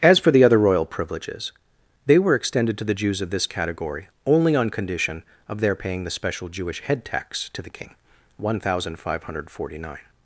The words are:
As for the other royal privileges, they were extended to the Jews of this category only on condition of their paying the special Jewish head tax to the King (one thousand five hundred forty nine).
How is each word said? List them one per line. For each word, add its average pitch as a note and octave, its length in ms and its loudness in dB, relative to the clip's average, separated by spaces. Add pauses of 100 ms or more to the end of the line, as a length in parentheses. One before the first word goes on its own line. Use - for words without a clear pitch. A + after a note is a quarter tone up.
As F3+ 140 8
for E3+ 140 4
the C3 120 8
other A#2 140 8
royal F#2+ 280 4
privileges, - 640 -10 (560)
they C#3+ 100 8
were F#3+ 160 4
extended A#2 460 0
to - 40 -6
the G#2 120 0
Jews G2+ 260 -2
of F2+ 80 -4
this F#2+ 160 -2
category E2 640 -6 (180)
only D#3+ 300 4
on A#2 160 0
condition F2 520 -6 (240)
of G#2+ 140 -6
their G#2 140 2
paying F#2 300 -6
the F2 60 -6
special - 380 -6
Jewish F2 320 -8
head C3 240 -4
tax - 440 -8
to - 120 -10
the - 80 -16
King - 240 -16 (440)
(one G#2+ 220 -4
thousand F2+ 380 -4
five D#2+ 280 -6
hundred D#2 260 -10
forty D#2+ 220 -8
nine). D#2+ 260 -12 (260)